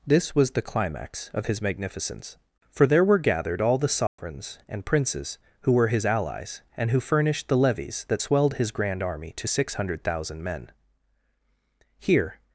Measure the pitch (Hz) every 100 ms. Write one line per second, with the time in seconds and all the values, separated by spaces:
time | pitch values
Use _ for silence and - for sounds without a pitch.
0 | - 156 - 147 131 - - 113 92 67
1 | - - - - - 104 104 87 98 -
2 | - 57 - - _ _ _ - 135 151
3 | 190 202 147 82 82 90 110 131 143 -
4 | 113 _ 85 71 - - - 104 - 151
5 | 131 73 69 - _ _ - 123 113 113
6 | 101 113 80 53 - - _ - 117 131
7 | - 151 151 147 - 127 135 107 71 -
8 | - 110 - 143 143 139 110 - 101 95
9 | 92 78 82 - - - 139 - 95 82
10 | - 82 78 80 90 78 58 _ _ _
11 | _ _ _ _ _ _ _ _ _ _
12 | - 156 80 - _